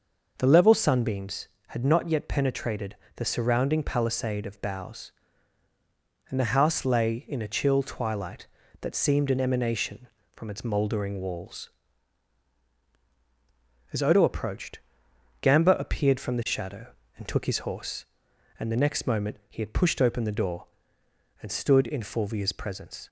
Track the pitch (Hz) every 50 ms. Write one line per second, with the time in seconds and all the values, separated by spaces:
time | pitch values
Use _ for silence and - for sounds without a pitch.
0 | _ _ _ _ _ _ _ - 131 131 147 175 180 214 220 - - 156 131 123
1 | 117 117 101 98 98 98 - - - _ _ _ _ _ - 127 117 139 156 170
2 | - 170 160 147 - - - 147 135 135 127 - - 120 110 101 104 98 - _
3 | _ - _ - 117 - - - 113 120 120 120 131 139 156 156 147 - - 123
4 | 117 117 - - - 113 104 104 101 101 101 - - 104 95 95 95 98 104 -
5 | - - _ _ _ _ _ _ _ _ _ _ _ _ _ _ _ _ _ _
6 | _ _ _ _ _ _ 135 131 123 104 117 135 147 165 - - - 131 123 117
7 | 113 113 113 123 - - 170 123 110 104 - - - 139 135 139 135 - - -
8 | 123 110 110 101 95 87 98 - - _ _ _ _ _ - - - 123 - -
9 | - - 143 143 143 131 131 131 131 127 131 123 123 117 117 - - - 107 -
10 | 123 - _ _ _ _ _ - 117 107 101 - - 117 107 104 107 104 107 104
11 | 101 101 101 95 92 92 87 85 92 98 - - - - _ _ _ _ _ _
12 | _ _ _ _ _ _ _ _ _ _ _ _ _ _ _ _ _ _ _ _
13 | _ _ _ _ _ _ _ _ _ _ _ _ _ _ _ _ _ _ - 123
14 | 139 143 170 196 175 127 - - - 107 98 - - - - - _ _ _ _
15 | _ _ _ _ _ _ _ _ - 135 139 156 165 180 185 - 143 - - -
16 | 143 139 131 123 - - 123 120 113 - - - 95 95 101 101 110 - - _
17 | _ _ _ - 107 - - - - - 120 - - 104 95 98 - - - -
18 | - _ _ _ _ _ _ _ _ _ _ - 120 113 113 120 139 147 - -
19 | - 135 113 107 104 104 104 - _ _ - - 110 - _ - 180 165 - -
20 | 135 120 - 123 113 107 104 110 104 90 87 87 - _ _ _ _ _ _ _
21 | _ _ _ _ _ _ _ _ - 104 - - - - 135 135 135 - 151 127
22 | 104 - - 117 107 101 117 104 101 98 - - - 104 95 - 85 - - -
23 | - -